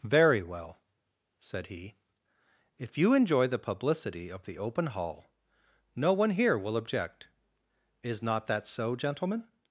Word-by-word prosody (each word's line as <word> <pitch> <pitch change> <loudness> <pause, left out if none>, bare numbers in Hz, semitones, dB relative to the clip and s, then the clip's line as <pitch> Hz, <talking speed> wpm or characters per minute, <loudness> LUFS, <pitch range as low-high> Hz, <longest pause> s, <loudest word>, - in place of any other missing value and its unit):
"Very 150 -1 +7
well," 85 -2 -11 0.6
said - - -9
he; 95 +4 -14 0.8
"if 125 +2 -12
you 190 - +6
enjoy 235 - +5
the 125 -2 -2
publicity 100 - -3
of 95 0 -13
the - - -12
open 115 +11 -2
hall, 85 - -7 0.7
no 160 +10 +3
one 210 +2 +3
here 235 - +4
will 105 +2 -3
object. 115 0 -5 0.7
Is 115 -3 -5
not 110 -1 -2
that 105 0 -2
so, 120 +1 -2
gentlemen?" 180 - -3
115 Hz, 140 wpm, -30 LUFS, 100-160 Hz, 0.8 s, Very